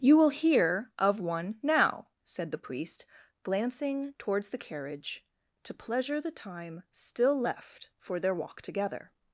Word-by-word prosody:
"You 290 +4 +11
will 315 -1 +9
hear 255 - +4
of 200 +2 +4
one 175 +4 -3
now," 310 +1 +4 0.2
said - - -5
the - - -4
priest, - - -6 0.4
glancing 275 +8 -1
towards 205 0 -1
the 225 - -5
carriage 145 - -8 0.4
to - - -3
pleasure 255 +6 -2
the 330 - -4
time 170 - -11
still 270 +4 +2
left 245 -2 -4
for 180 - -4
their 185 +1 +1
walk 160 - -7
together. 200 -1 -4
215 Hz, 150 wpm, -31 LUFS, 180-280 Hz, 0.4 s, You